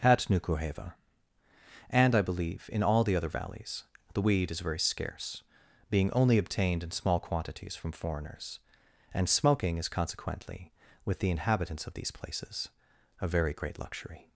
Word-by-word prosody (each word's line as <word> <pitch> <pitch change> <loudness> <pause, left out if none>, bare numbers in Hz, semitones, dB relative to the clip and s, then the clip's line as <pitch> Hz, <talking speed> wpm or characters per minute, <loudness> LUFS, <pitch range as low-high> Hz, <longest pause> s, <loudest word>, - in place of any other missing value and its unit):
At 125 0 +7
Nukuheva, 80 -5 -1 0.9
and, 125 -1 +6
I 105 - +6
believe, 90 -1 -4
in 105 - +1
all 110 +2 +5
the 100 -4 +2
other 85 -2 0
valleys, - - -7 0.3
the - - +2
weed 100 -4 +3
is 80 - -4
very 80 -2 -3
scarce, - - -1 0.5
being 95 -1 +4
only 125 -3 +6
obtained 90 -4 0
in 85 - -7
small 90 0 +1
quantities 80 -1 -5
from 80 - -6
foreigners, 80 -2 -7 0.5
and 90 -1 +1
smoking 125 - +5
is 85 +1 -1
consequently 85 -2 -6 0.3
with - - -1
the 95 - +1
inhabitants 85 -2 0
of - - -10
these - - -4
places - - -6 0.5
a 90 - -2
very 85 -3 +2
great - - -7
luxury. - - -10
90 Hz, 155 wpm, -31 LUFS, 85-105 Hz, 0.9 s, At